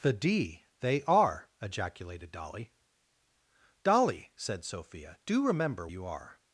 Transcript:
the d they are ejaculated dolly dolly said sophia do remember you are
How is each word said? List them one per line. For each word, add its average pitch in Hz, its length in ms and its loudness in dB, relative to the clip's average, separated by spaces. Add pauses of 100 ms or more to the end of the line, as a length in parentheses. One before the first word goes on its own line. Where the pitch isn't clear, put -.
the 139 120 4
d 117 520 0 (140)
they 135 240 0
are 180 460 4 (120)
ejaculated 90 680 -8
dolly 85 400 -10 (1120)
dolly 196 520 4
said 95 280 -6
sophia 80 640 -12
do 254 200 0
remember 151 420 0
you 92 200 -10
are - 340 -10 (140)